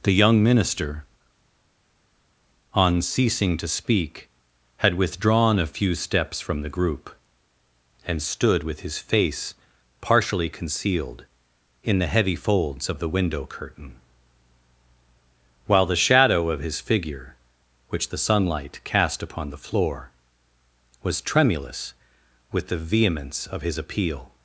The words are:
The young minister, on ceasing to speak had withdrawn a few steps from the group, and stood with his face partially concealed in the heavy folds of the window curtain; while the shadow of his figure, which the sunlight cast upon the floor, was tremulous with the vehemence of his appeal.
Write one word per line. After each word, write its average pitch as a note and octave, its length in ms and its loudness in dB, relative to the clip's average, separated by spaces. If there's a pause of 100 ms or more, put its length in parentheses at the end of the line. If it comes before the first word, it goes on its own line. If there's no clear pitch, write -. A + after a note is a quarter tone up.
The G2 100 4
young G#2 280 6
minister, F#2 640 2 (1700)
on F2+ 300 4
ceasing G2+ 560 0
to F2 80 -6
speak - 640 -4 (460)
had F#2+ 180 2
withdrawn G#2+ 640 2
a E2 80 0
few F#2 260 -2
steps - 480 -2
from D2+ 220 -4
the D2+ 80 -6
group, F2 440 -4 (920)
and E2 140 -4
stood F#2 420 0
with D2+ 180 -6
his D#2 160 -10
face - 560 -2 (480)
partially F#2+ 480 0
concealed D#2+ 760 -4 (560)
in G#2 160 2
the F2 80 0
heavy G2 280 2
folds D#2+ 540 -2
of E2 80 -4
the D#2+ 120 -4
window D#2+ 360 -2
curtain; C#2 520 -14 (1700)
while F#2+ 180 4
the F2 120 0
shadow A2 520 4
of D#2 120 -2
his D#2 200 -6
figure, D2 560 -4 (520)
which - 220 -4
the - 120 -6
sunlight F2 640 0
cast F#2 360 0
upon D#2 300 -8
the D#2 80 -12
floor, E2 540 -4 (880)
was F2+ 180 -4
tremulous F#2 720 0 (600)
with F2 160 -2
the F2 100 -4
vehemence E2 680 0
of D#2+ 140 -8
his E2 160 -4
appeal. D#2 540 -4 (120)